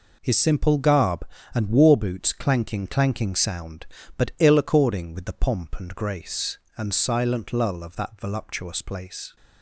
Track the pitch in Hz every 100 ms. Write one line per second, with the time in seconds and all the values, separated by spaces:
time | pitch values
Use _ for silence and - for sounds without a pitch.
0 | _ _ - 117 160 151 156 147 143 147
1 | 104 87 - - - 120 104 117 156 131
2 | 104 92 - - - 131 110 101 95 -
3 | 135 120 104 92 - 87 82 78 - -
4 | - - 123 - 151 151 - 156 135 101
5 | 85 85 90 - - 101 85 - 87 -
6 | 104 92 - - - - _ - 107 -
7 | - 120 120 123 110 120 110 90 85 -
8 | 101 - 101 107 - - 98 - - 95
9 | 92 - - _ _ _